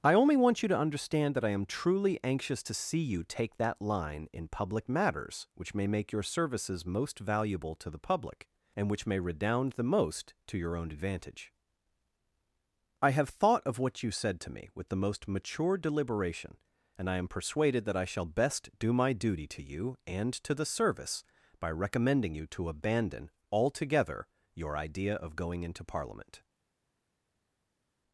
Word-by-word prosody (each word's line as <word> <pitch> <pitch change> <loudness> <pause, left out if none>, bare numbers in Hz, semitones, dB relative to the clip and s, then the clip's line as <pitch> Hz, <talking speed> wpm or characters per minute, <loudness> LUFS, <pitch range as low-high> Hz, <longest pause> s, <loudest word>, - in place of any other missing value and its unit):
I - - +9
only 280 +7 +9
want 245 -4 +6
you 225 - +3
to 185 - +4
understand 145 0 +1
that 125 -3 +2
I 105 - +3
am 100 0 0
truly 185 - +2
anxious 130 -3 0
to - - -6
see 160 +8 0
you 100 - -1
take 115 +6 -4
that 115 -3 0
line 80 -7 -3
in 80 -1 -9
public 100 +5 -3
matters - - 0
which - - -9
may 100 -1 0
make 105 0 0
your 105 -1 -1
services 100 - -1
most 120 +11 -2
valuable 100 -7 -1
to - - -10
the - - -11
public, - - -3 0.3
and 100 0 -1
which 105 +2 -2
may 95 -3 +1
redound 105 - 0
the 120 - -2
most - - +2
to - - -4
your 85 0 -2
own 85 -1 -5
advantage. 90 +5 -6 1.5
I 140 - +8
have 145 0 +3
thought 225 - +5
of 130 -3 -1
what 130 -1 -1
you 115 - 0
said 100 -5 -1
to - - -9
me - - -13
with - - -10
the 95 - -2
most 100 +2 -1
mature 155 - 0
deliberation, 125 - -1 0.4
and 95 0 -3
I 95 - +1
am 90 0 -3
persuaded 140 -1 +2
that 105 -2 -1
I 90 0 +1
shall 90 -1 -3
best 80 - +1
do 115 +2 +2
my 125 +2 +5
duty 100 - -1
to 75 - -10
you, 95 - -6
and 100 +8 -2
to 150 - -2
the 155 +1 -2
service, - - +1 0.4
by 80 - -2
recommending 105 - +2
you 80 +1 -7
to 85 -3 -5
abandon 105 +7 -1 0.2
altogether 140 +5 +2 0.3
your 75 -3 -5
idea 95 +8 -2
of 80 -3 -9
going 85 0 -4
into 85 +1 -8
Parliament.' - - -8
105 Hz, 175 wpm, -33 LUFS, 90-135 Hz, 1.5 s, I